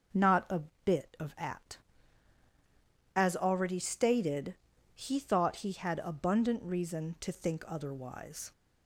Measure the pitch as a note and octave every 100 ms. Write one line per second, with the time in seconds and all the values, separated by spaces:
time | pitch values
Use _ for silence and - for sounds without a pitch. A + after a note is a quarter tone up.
0 | _ F#3+ G3 F#3 - F3+ D3+ _ - E3
1 | - - D3+ - D3+ - _ - _ _
2 | - _ _ _ _ _ _ _ _ _
3 | _ F#3+ F#3 F3+ F#3 F#3 F#3 F3+ - -
4 | A#3 B3 E3 C#3+ D3+ - _ _ _ -
5 | - C4+ - F#3+ E3+ - G3+ F#3 F3+ D#3+
6 | - D3+ F3 G#3 A#3 A#3 F3 F3+ E3+ E3
7 | D#3+ E3 - F3 F3 D#3+ - D#3+ C#3+ C3+
8 | B2+ - - D3+ - _ _ _